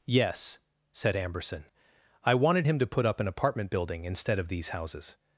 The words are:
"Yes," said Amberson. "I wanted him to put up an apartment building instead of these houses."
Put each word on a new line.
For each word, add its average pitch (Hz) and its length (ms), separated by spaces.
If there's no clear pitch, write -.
"Yes," 120 540
said 101 240
Amberson. 87 500
"I 123 120
wanted 156 320
him 151 140
to 123 80
put 123 180
up 110 140
an 101 80
apartment 107 420
building 87 360
instead 95 340
of 85 100
these 85 200
houses." 82 480